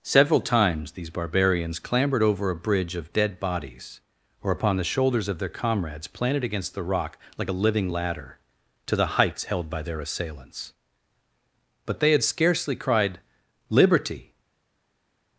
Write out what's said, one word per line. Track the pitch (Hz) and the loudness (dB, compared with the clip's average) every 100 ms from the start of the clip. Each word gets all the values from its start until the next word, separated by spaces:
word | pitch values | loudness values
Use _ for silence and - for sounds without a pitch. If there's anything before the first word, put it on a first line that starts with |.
Several | - 139 143 151 | 4 4 6 2
times | - 117 98 78 80 | 2 4 4 0 -6
these | - 80 | -10 -10
barbarians | 87 85 95 95 87 82 85 | -8 -2 2 2 2 -2 -6
clambered | - 123 143 127 | -4 -2 0 2
over | 110 95 98 | 2 2 -2
a | |
bridge | 85 110 98 85 | -4 0 0 0
of | 87 78 | -6 -4
dead | 107 107 92 | -2 -2 -2
bodies, | 92 90 71 62 - - _ _ _ _ | -4 -4 -6 -14 -18 -20 _ _ _ _
or | 98 | -4
upon | 90 107 95 | 0 0 0
the | |
shoulders | 87 - 131 120 95 | 0 0 0 0 -4
of | 85 | -4
their | 95 | -6
comrades | - 117 110 82 76 - | -4 -2 -2 -2 -8 -14
planted | - 123 143 | -4 -2 -2
against | 120 101 90 | -2 -6 -6
the | - | -8
rock | 87 92 78 - - - | -2 -2 -2 -10 -20 -8
like | 92 | -4
a | 92 | 2
living | 107 107 92 | 2 2 -2
ladder, | 87 87 78 67 - _ _ _ _ - | -2 -2 -4 -10 -20 _ _ _ _ -2
to | 98 | 0
the | 87 - | 2 2
heights | 101 - - | 0 0 -6
held | 95 80 | -4 -4
by | 82 | -6
their | 78 80 | -6 -6
assailants; | 73 - 85 73 - - - _ _ _ _ _ _ _ _ _ _ _ | -8 -6 -8 -8 -14 -16 -16 _ _ _ _ _ _ _ _ _ _ _
but | - 101 | -6 0
they | 151 | 4
had | 147 | 4
scarcely | - - 165 180 - 131 | 2 2 2 2 -2 -4
cried," | - 113 98 90 _ _ _ _ _ | 2 2 2 -2 _ _ _ _ _
Liberty | 110 185 180 - 71 - _ _ _ _ _ _ _ _ _ _ | 6 6 4 0 -10 -12 _ _ _ _ _ _ _ _ _ _